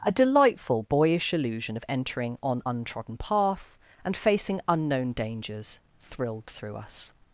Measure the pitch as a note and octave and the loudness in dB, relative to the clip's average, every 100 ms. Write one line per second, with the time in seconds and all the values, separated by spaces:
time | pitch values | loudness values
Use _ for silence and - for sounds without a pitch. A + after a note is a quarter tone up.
0 | G#3 G3 C4 C#4+ C4+ - - A2+ G#2 C#3+ | 2 4 6 8 6 4 0 0 2 4
1 | D#3+ E3+ - E3+ B2+ A2+ A2+ A2+ - C3 | 4 4 0 0 0 -2 -6 -8 -4 -4
2 | C3 - A#2+ B2 C3+ B2 B2+ A#2+ A#2 A2 | -2 -4 -6 -4 -2 -2 -2 -4 -6 -8
3 | A2 A2+ - G#3+ G3 F#3+ - _ _ _ | -10 -10 0 2 2 0 -10 _ _ _
4 | F#3 F#3+ A3 G#3 - F#3+ - E3+ D#3 C3+ | -6 0 2 2 0 -2 0 0 2 0
5 | B2+ A#2+ A2 A2+ G#2+ G#2+ G#2+ - _ _ | 0 -4 -6 -6 -8 -8 -6 -8 _ _
6 | - - A#2+ A2 - - G#2+ G#2+ G#2+ - | -18 -6 -4 -4 -12 -12 -10 -10 -10 -10
7 | - _ _ | -10 _ _